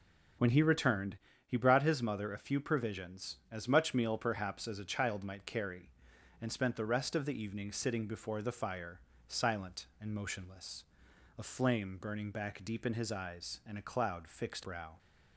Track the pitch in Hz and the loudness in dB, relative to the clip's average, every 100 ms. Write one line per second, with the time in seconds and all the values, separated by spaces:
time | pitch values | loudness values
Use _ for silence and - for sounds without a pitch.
0 | _ - - - 120 131 156 156 135 101 | _ -20 -20 4 6 8 6 6 4 4
1 | 98 101 _ _ _ 120 127 135 151 143 | 0 -6 _ _ _ 4 8 8 6 2
2 | 117 101 104 101 - 139 139 147 113 95 | 0 0 -2 -6 -2 -2 2 0 0 -4
3 | 90 92 - - _ 110 113 143 156 127 | -8 -10 -12 -12 _ -6 6 6 6 2
4 | 113 110 120 110 101 - - 101 98 - | 2 2 0 0 -2 -4 -6 -6 -4 0
5 | 127 104 98 98 - 120 98 90 90 - | 0 0 -4 -8 -4 -2 -2 -6 -16 -20
6 | - - - - 113 - 127 117 110 123 | -20 -20 -20 -8 -8 0 0 0 0 0
7 | 139 160 139 117 107 101 101 - 135 117 | 2 -2 -2 -4 -4 -4 -6 -2 0 0
8 | 107 110 - 107 110 - 104 92 85 92 | -2 -6 -4 -2 -2 -2 -4 -4 -8 -12
9 | - - - - 120 107 92 90 - - | -20 -20 -8 0 2 2 -4 -10 -16 -10
10 | 107 104 98 - 92 95 - - - _ | -6 -4 -4 -6 -10 -14 -14 -14 -16 _
11 | - - - - - - 127 117 98 95 | -20 -20 -18 -12 -12 2 4 4 0 -6
12 | 107 104 104 104 104 - 98 113 123 110 | -6 -4 -4 -4 -6 -6 -6 -4 -2 -2
13 | 110 101 90 87 - - - 104 - 127 | -2 -2 -4 -6 -10 -12 -10 -10 -4 -2
14 | 110 87 80 - 117 - 95 87 80 80 | 0 -2 -10 -6 -6 -4 -8 -8 -10 -16
15 | - - _ | -20 -20 _